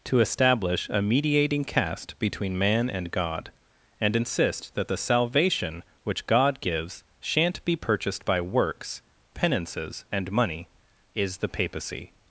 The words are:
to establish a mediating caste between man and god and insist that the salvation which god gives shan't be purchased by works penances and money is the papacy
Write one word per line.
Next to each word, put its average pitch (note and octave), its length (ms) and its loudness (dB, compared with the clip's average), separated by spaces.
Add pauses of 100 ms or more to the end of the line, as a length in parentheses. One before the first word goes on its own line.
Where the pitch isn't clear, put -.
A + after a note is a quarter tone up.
to B2+ 140 4
establish A2 680 4
a G#2 120 2
mediating D3 600 2
caste - 560 -2
between F#2+ 380 -2
man A2 320 2
and F2+ 220 -4
god E2+ 400 -4 (480)
and G#2+ 160 2
insist A#2 600 0
that G2 120 -2
the F#2+ 100 -2
salvation B2 880 0 (200)
which - 240 -4
god C3 320 4
gives E2+ 440 -4 (160)
shan't - 460 0
be E3+ 100 0
purchased - 500 -2
by F2+ 160 2
works G2+ 600 -2 (320)
penances F2 760 -2
and F#2+ 200 -2
money G2+ 360 0 (460)
is G2 240 -2
the G#2 100 -2
papacy - 680 -6 (160)